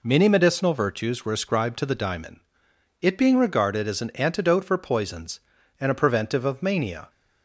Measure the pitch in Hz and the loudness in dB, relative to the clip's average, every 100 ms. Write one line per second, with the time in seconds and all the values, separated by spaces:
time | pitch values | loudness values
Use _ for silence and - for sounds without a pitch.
0 | 117 139 208 202 175 - 180 139 101 - | 2 4 6 6 4 2 -2 0 -4 -2
1 | 113 123 110 107 - 113 117 117 135 131 | -6 -4 -4 -6 -2 -2 -2 -4 -6 -4
2 | 98 87 80 - _ _ _ _ _ _ | -4 -6 -10 -18 _ _ _ _ _ _
3 | 180 185 262 254 240 135 101 104 104 98 | -2 2 2 4 2 2 0 0 -4 -4
4 | 117 - 143 170 170 180 - 185 - 113 | -6 -2 -2 0 0 0 0 -6 -2 -2
5 | 101 85 82 - _ _ _ _ 135 131 | -2 -8 -12 -16 _ _ _ _ -4 2
6 | 143 117 110 139 135 131 185 196 110 85 | 2 2 0 -2 -2 -2 -2 -2 -4 -8
7 | - _ _ _ | -16 _ _ _